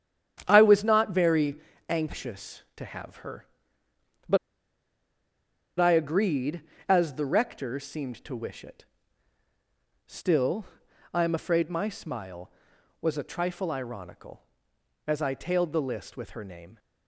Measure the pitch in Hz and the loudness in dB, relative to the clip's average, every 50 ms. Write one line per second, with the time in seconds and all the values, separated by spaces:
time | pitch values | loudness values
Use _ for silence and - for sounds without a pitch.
0 | _ _ _ _ _ _ _ - - - 202 208 220 208 208 196 190 220 214 214 | _ _ _ _ _ _ _ -12 2 8 8 10 10 10 8 6 6 4 4 4
1 | 220 214 165 185 175 170 165 156 151 143 139 - - _ _ _ _ - 165 165 | 2 2 2 2 4 4 4 4 2 0 -2 -8 -16 _ _ _ _ -4 -2 -2
2 | 160 151 - - - 127 98 101 - - - - _ _ _ - 135 - - 92 | -2 -4 -6 -8 -8 -10 -10 -10 -14 -18 -18 -20 _ _ _ -14 -12 -12 -10 -12
3 | 92 95 - - - - - - - _ _ _ _ _ _ _ _ _ _ _ | -12 -14 -16 -14 -12 -12 -12 -12 -16 _ _ _ _ _ _ _ _ _ _ _
4 | _ _ _ _ _ - - - _ _ _ _ _ _ _ _ _ _ _ _ | _ _ _ _ _ 0 0 0 _ _ _ _ _ _ _ _ _ _ _ _
5 | _ _ _ _ _ _ _ _ _ _ _ _ _ _ _ - 175 175 170 165 | _ _ _ _ _ _ _ _ _ _ _ _ _ _ _ 2 4 6 4 4
6 | 151 131 156 190 220 190 156 131 123 139 160 165 - _ _ - - - 190 175 | 2 2 0 2 2 2 0 0 -2 -4 -6 -8 -14 _ _ -16 0 2 4 4
7 | 175 151 131 135 151 131 151 202 240 240 - - 143 120 123 139 - - - 156 | 4 0 -2 -4 -2 2 2 0 0 0 -6 -8 -8 -6 -6 -8 -8 -8 -8 -6
8 | 143 127 120 - _ - 139 113 113 98 - - - - - - - _ _ _ | -6 -6 -8 -10 _ -10 -8 -6 -6 -8 -10 -12 -18 -18 -20 -20 -20 _ _ _
9 | _ _ _ _ _ _ _ _ _ _ _ _ _ _ _ _ _ _ _ _ | _ _ _ _ _ _ _ _ _ _ _ _ _ _ _ _ _ _ _ _
10 | _ _ - - - 185 170 139 127 135 170 220 196 - - _ _ _ _ _ | _ _ -20 -6 0 2 2 2 2 0 -2 -4 -8 -14 -20 _ _ _ _ _
11 | - - - 175 170 165 165 156 - - 170 170 165 156 175 165 196 220 - - | -20 -6 -2 -2 0 0 -2 -4 0 0 0 0 0 0 -4 -4 -4 -4 -8 -10
12 | - 165 135 110 98 95 90 87 90 - _ _ _ _ _ _ _ _ _ _ | -10 -8 -8 -8 -8 -10 -12 -12 -14 -16 _ _ _ _ _ _ _ _ _ _
13 | - 165 139 147 - - - - 175 185 175 - 196 165 147 135 127 117 120 101 | -4 -2 -2 -2 -8 -8 -4 -4 -4 -4 -2 -4 -4 -4 -4 -4 -6 -6 -8 -10
14 | 90 87 - _ - - - - _ _ _ _ _ _ _ _ _ _ _ _ | -10 -12 -14 _ -16 -18 -18 -18 _ _ _ _ _ _ _ _ _ _ _ _
15 | _ - 151 143 156 135 135 - - 170 180 180 180 160 147 165 139 131 120 104 | _ -4 -2 -2 -2 -4 -4 -6 -4 -2 0 0 0 2 0 -2 -2 -2 -4 -6
16 | - - - 127 113 - - 117 104 95 90 85 85 87 110 _ _ _ _ _ | -8 -12 -10 -10 -10 -10 -10 -12 -10 -10 -12 -14 -16 -18 -20 _ _ _ _ _
17 | _ | _